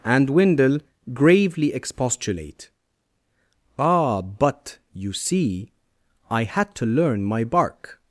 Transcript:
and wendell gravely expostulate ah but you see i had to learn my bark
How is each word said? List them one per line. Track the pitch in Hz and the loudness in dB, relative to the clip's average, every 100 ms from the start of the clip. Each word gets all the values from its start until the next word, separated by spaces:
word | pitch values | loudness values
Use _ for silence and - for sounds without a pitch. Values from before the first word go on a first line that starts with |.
and | 110 131 135 | 0 2 2
wendell | 151 196 147 135 143 _ _ - | 4 4 4 2 2 _ _ -14
gravely | 123 147 190 196 160 147 | 2 6 6 2 0 -4
expostulate | 127 - - 127 - - 87 76 - - _ _ _ _ _ _ _ _ _ _ - | -4 -10 -4 -4 -4 -4 -6 -8 -16 -20 _ _ _ _ _ _ _ _ _ _ -2
ah | 151 175 143 101 | 0 2 0 -2
but | 92 101 143 - - - _ | -6 0 0 0 -18 -20 _
you | 95 98 | -10 -8
see | 95 - 185 139 90 110 _ _ _ _ _ _ | -6 -2 0 0 -4 -10 _ _ _ _ _ _
i | 113 | -4
had | 113 - 208 | -2 -4 -4
to | - | -4
learn | 117 123 165 107 | -2 0 0 0
my | 98 113 | -2 -2
bark | 117 175 156 - - - _ | 0 0 0 -6 -20 -20 _